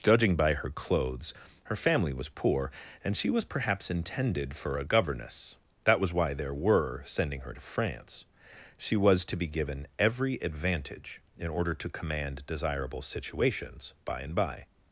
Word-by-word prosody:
Judging 110 -3 +7
by 75 -2 +4
her 70 - -5
clothes, 65 -1 -1 0.3
her - - -3
family - - +3
was 65 -1 -5
poor, 70 -1 0 0.3
and 100 - 0
she - - +4
was 230 -3 +2
perhaps 110 - 0
intended 85 - -1
for 70 - -3
a 70 - -4
governess: 70 - +1 0.3
that - - +8
was 95 -3 0
why 85 -5 +2
there 70 -1 -4
were 90 +10 +3
sending 70 -2 +1
her 65 -1 -10
to - - -15
France. - - -4 0.5
She 110 - 0
was 100 -3 +6
to 95 - -1
be 85 -1 -2
given 75 -2 -4
"every 125 +5 +3
advantage," 80 - -3 0.2
in 85 - -5
order 85 +1 0
to 80 - -3
command 75 -3 -5
"desirable 70 -5 -3
situations" 70 - -1
by - - -4
and 75 +5 -8
by. - - -1
80 Hz, 165 wpm, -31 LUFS, 70-95 Hz, 0.5 s, that